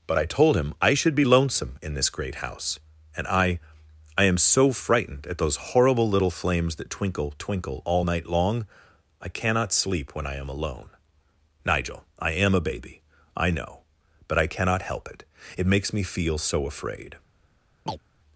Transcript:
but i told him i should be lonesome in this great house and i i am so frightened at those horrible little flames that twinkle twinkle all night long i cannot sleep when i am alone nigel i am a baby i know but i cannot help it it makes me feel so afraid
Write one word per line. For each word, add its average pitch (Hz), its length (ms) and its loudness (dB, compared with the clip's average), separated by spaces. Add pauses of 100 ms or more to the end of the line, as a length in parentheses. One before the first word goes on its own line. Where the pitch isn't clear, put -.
but 82 120 2
i 78 80 2
told 139 320 4
him 73 240 -2
i 110 140 4
should 147 200 2
be 143 100 4
lonesome 127 580 4
in 76 140 -6
this 67 140 -2
great 65 280 -6
house - 420 -8 (380)
and 85 100 -6
i 92 320 2 (580)
i 98 80 4
am 90 140 4
so 135 340 4
frightened 104 540 -2
at - 100 -6
those 78 200 0
horrible 123 520 4
little 95 220 4
flames 85 460 -2
that - 120 -12
twinkle 73 500 -4
twinkle 90 460 -6
all 87 200 2
night 87 240 0
long 98 400 0 (540)
i - 80 -10
cannot 113 440 -2
sleep 87 420 -2
when 76 120 -6
i 69 100 -6
am 69 120 -8
alone 69 420 -6 (760)
nigel 73 400 -2 (140)
i 82 140 -2
am 98 220 4
a 92 60 4
baby 64 420 -8 (340)
i 87 140 0
know - 320 -6 (460)
but 78 100 0
i 80 80 2
cannot 92 360 -2
help - 260 -8
it - 160 -18 (320)
it 90 100 -2
makes 98 280 2
me 104 80 -2
feel 80 360 -2
so 76 280 -2
afraid - 500 -10 (1200)